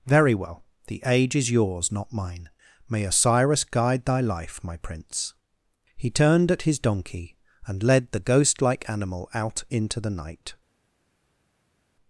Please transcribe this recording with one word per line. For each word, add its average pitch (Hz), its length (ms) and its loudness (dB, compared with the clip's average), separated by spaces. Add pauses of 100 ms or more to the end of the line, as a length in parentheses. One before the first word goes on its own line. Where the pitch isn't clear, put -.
Very 139 280 6
well; 87 300 -6 (240)
the - 180 -10
age 127 300 2
is 123 160 0
yours, 98 400 2
not 104 200 -8
mine. 87 380 -8 (400)
May 110 140 -2
Osiris 123 600 2
guide 123 420 0
thy 131 160 0
life, 90 420 -6
my 85 140 -8
prince!" - 560 -8 (640)
He 123 140 -4
turned 165 420 4
at 180 120 -2
his 156 160 0
donkey 90 580 -4 (280)
and 98 180 -6
led 127 280 4
the 110 80 -4
ghost 135 420 2
like 131 280 -2
animal 95 440 -6
out 113 360 -6
into 110 300 -2
the 107 100 -4
night. 82 460 -10 (1500)